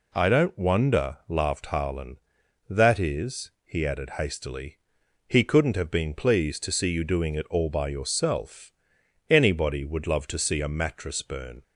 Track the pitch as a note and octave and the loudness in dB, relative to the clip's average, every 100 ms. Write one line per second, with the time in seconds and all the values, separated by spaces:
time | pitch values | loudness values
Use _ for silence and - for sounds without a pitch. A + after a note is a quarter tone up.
0 | _ F2+ F2+ B2+ F3 - F2+ F#2+ C#3 G#2 | _ 0 4 4 2 0 2 4 4 2
1 | C2+ C2 - D#2+ D2+ C#2 - D2+ C#2 C2+ | 0 -8 -4 0 0 -2 -4 -4 -4 -6
2 | B1+ C2 _ _ _ _ _ G2 A2+ A2+ | -10 -16 _ _ _ _ _ 4 4 4
3 | E2+ D2 A#2 - - _ _ E2+ D2+ C#2 | 0 -2 -4 -8 -14 _ _ -4 -2 -4
4 | C2 - D2+ - C2+ C2 C#2 _ _ _ | -8 -6 -6 -6 -10 -10 -12 _ _ _
5 | _ _ _ B2+ - D3+ D3 G2 E2 E2+ | _ _ _ 4 6 4 4 -2 -2 -2
6 | D#2 D2 B2+ G#2+ D2+ - - - F#2 E2+ | -2 -2 2 2 0 -4 -6 -2 -2 -2
7 | D#2+ F2+ E2 D2+ - F2+ D#2+ D2+ C#2+ C#2+ | 0 0 0 -4 -2 -2 0 -2 -4 -6
8 | C2+ - E3 E2 - - - _ _ _ | -6 -2 -2 -2 -6 -18 -20 _ _ _
9 | _ _ _ D#3 A#2+ E2 D2+ C#2+ C#2+ D#2+ | _ _ _ 6 6 2 0 -2 -4 -6
10 | E2 D2+ D2 D#2+ - D#2 D2 D#2 D#2+ - | -2 -2 -2 -6 -4 -2 -2 -4 -4 -6
11 | D#2+ - - C2+ B1+ A#1+ _ | -10 -10 -8 -10 -10 -16 _